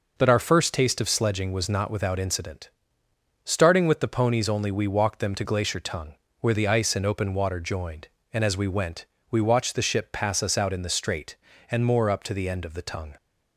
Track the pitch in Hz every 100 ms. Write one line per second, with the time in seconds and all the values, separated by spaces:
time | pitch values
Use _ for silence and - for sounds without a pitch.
0 | _ _ 127 120 - 170 - - 131 -
1 | 110 - 107 101 95 92 90 98 104 104
2 | 98 92 95 - 82 71 - _ _ _
3 | _ _ _ _ - - 165 185 170 151
4 | 127 - 123 117 110 104 104 98 104 101
5 | 107 - 104 95 104 104 104 92 - 90
6 | 76 - _ _ 117 107 101 113 107 101
7 | 101 107 101 95 98 90 85 95 87 78
8 | - _ _ 113 107 95 98 98 87 85
9 | - _ _ 113 107 120 - - - 113
10 | - - 104 95 101 - 98 92 90 -
11 | - 82 - - _ - _ 120 120 120
12 | 107 98 - 98 92 92 85 80 - -
13 | 78 73 _ _ _